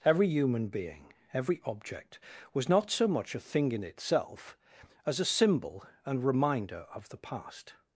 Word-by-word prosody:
Every 170 +6 +6
human 130 - +1
being, 75 -6 -9 0.2
every 130 +6 -1
object, 110 0 -9 0.4
was 135 -2 0
not 205 +4 +5
so 225 +3 +4
much 180 -7 -1
a - - -5
thing 145 -4 0
in 110 -3 -3
itself, 85 - -3 0.5
as - - 0
a 185 - +1
symbol 170 - +3 0.2
and 135 -2 -2
reminder 135 -6 +1
of - - -13
the - - -14
past. - - -12
135 Hz, 160 wpm, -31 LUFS, 110-175 Hz, 0.5 s, Every